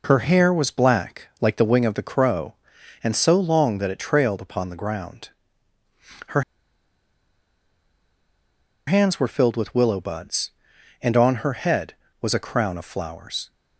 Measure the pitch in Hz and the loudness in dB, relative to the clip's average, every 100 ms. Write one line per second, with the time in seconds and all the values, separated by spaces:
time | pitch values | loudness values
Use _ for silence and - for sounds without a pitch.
0 | - 135 101 180 180 175 139 - 127 113 | 4 2 4 4 4 2 -2 2 4 4
1 | 87 - - _ 110 - 110 123 120 104 | -2 -14 -20 _ -2 2 2 4 2 -2
2 | - - 131 90 71 _ _ _ - - | -4 0 0 0 -6 _ _ _ -20 -6
3 | 120 107 - 185 175 160 139 101 98 95 | -4 0 2 2 2 2 2 0 -4 -6
4 | - 147 123 98 98 - 92 87 101 107 | 0 0 0 -2 -8 -8 -8 -6 -6 -6
5 | 87 113 - _ _ _ _ _ _ _ | -8 -14 -20 _ _ _ _ _ _ _
6 | - - - 147 135 _ _ _ _ _ | -20 -20 -4 -4 -4 _ _ _ _ _
7 | _ _ _ _ _ _ _ _ _ _ | _ _ _ _ _ _ _ _ _ _
8 | _ _ _ _ _ _ _ _ - 196 | _ _ _ _ _ _ _ _ 0 2
9 | 196 - 127 - 123 113 107 123 120 98 | 2 0 -4 2 0 0 -2 2 2 0
10 | 92 80 98 - - _ _ _ _ _ | -6 -10 -8 -8 -10 _ _ _ _ _
11 | 123 117 123 123 143 123 180 127 82 _ | 0 4 4 2 -4 -4 -2 -2 -4 _
12 | _ _ 113 120 - 127 104 90 - 98 | _ _ -4 -4 -2 -2 -2 -4 -8 -8
13 | 82 85 - - - _ _ | -8 -10 -10 -10 -10 _ _